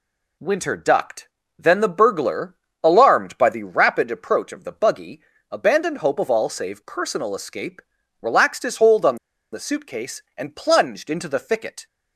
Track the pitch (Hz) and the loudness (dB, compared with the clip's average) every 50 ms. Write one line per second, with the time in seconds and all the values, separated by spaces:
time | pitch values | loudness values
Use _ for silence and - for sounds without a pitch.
0 | _ _ _ _ _ _ _ _ 143 165 202 185 - 147 110 87 _ 156 143 - | _ _ _ _ _ _ _ _ -4 -4 -4 -4 -2 -6 -6 -2 _ 2 2 2
1 | - - - - - _ _ _ _ _ _ _ - 156 180 202 220 208 165 170 | 0 -6 -18 -20 -20 _ _ _ _ _ _ _ 2 2 4 4 2 -2 2 4
2 | 214 254 208 156 131 98 78 90 160 185 _ _ _ _ _ _ - 160 170 214 | 4 4 4 0 -2 -2 -2 -4 -8 -10 _ _ _ _ _ _ 2 6 8 8
3 | 262 247 165 120 98 87 - _ 123 113 110 117 104 92 87 147 190 180 - - | 8 8 6 2 0 -6 0 _ 2 2 2 -2 -12 -6 0 2 2 2 2 -2
4 | 139 117 117 - - - 220 123 98 - 107 95 85 87 85 _ 208 214 - 98 | -4 -4 -6 -12 -4 -2 -2 -2 -2 -6 -16 -14 -14 -16 -6 _ 0 0 0 -2
5 | 85 87 139 _ _ _ _ _ _ _ - 214 - 196 269 311 330 349 302 233 | -14 -20 -20 _ _ _ _ _ _ _ -14 -2 0 2 2 2 0 -4 -8 -2
6 | 156 139 143 - 175 - 120 110 120 143 - - 107 92 104 - _ - - 339 | -2 -2 -2 -2 -2 0 0 0 0 -2 -6 -8 -10 -10 -10 -14 _ -14 -10 -8
7 | 349 - - 170 131 104 98 92 - - - 107 107 - 180 - _ _ _ _ | -8 -6 -6 -8 -6 -6 -8 -8 -10 -12 -10 -10 -10 -10 _ -16 _ _ _ _
8 | _ _ _ _ - 113 127 180 247 285 - - - 247 208 - 226 226 220 208 | _ _ _ _ -6 0 2 2 2 2 -2 -8 -8 -8 0 4 4 4 4 4
9 | 165 147 123 113 _ _ _ _ _ _ - 107 - - 285 294 - - - 110 | 2 0 0 0 _ _ _ _ _ _ -16 -14 -8 -8 -8 -8 -8 -10 -10 -10
10 | 120 135 - - _ _ _ - 139 147 _ - - 302 330 302 190 135 104 92 | -10 -10 -12 -16 _ _ _ -12 -12 -12 _ -8 0 2 2 2 2 0 -4 -12
11 | - - 156 170 175 156 135 127 - _ 226 220 - - _ - - _ _ _ | -8 -8 -8 -6 -6 -4 -6 -6 -2 _ -6 -4 -4 -14 _ -16 -20 _ _ _
12 | _ _ _ | _ _ _